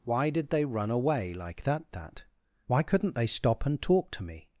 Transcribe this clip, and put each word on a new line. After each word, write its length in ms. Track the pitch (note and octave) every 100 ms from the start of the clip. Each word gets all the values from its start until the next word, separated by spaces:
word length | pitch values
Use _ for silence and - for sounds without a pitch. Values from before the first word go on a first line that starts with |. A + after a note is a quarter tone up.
"Why 280 | A#2+ A#2+ D3+
did 180 | D#3 D3
they 160 | D3+
run 240 | D3 A2 G#2
away 420 | B2 C3+ C#3+ F2+
like 300 | F2 E2+ -
that 280 | - D3+ -
that? 320 | F2 E2 - - _ _ _
Why 160 | - B2
couldn't 320 | D#3+ F#3+ G3+
they 140 | - A#2
stop 400 | - B2 A2+ C#3
and 120 | D3
talk 300 | - F#3 -
to 120 | -
me?" 240 | F2 D#2+ - _